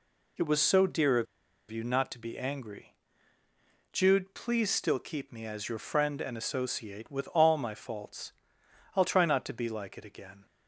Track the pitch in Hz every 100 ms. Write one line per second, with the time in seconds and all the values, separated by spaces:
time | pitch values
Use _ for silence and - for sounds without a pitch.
0 | _ _ _ - 160 147 - 190 190 143
1 | 147 123 113 _ _ _ - 113 117 127
2 | 131 120 117 117 127 143 110 101 - _
3 | _ _ _ _ _ _ _ _ _ -
4 | 185 196 185 - - 233 220 - - 131
5 | - 151 135 113 110 107 104 110 - 151
6 | 147 139 139 117 - 135 127 - 107 101
7 | - 139 135 165 160 156 120 104 - 107
8 | 104 - - _ _ _ _ - - -
9 | 180 190 170 135 - 120 117 110 98 -
10 | 104 - 95 98 98 _